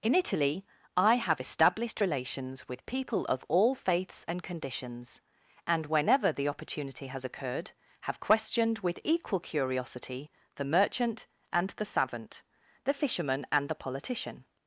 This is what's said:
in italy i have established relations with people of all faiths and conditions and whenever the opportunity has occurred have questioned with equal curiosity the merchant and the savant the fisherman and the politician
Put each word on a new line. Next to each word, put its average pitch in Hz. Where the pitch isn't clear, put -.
in 233
italy 165
i 208
have 208
established -
relations 131
with -
people 240
of -
all 208
faiths -
and 175
conditions 123
and 160
whenever 165
the 139
opportunity 139
has 131
occurred 135
have -
questioned 226
with 175
equal 294
curiosity 131
the 143
merchant 165
and 175
the -
savant 123
the 285
fisherman 147
and 143
the 151
politician 131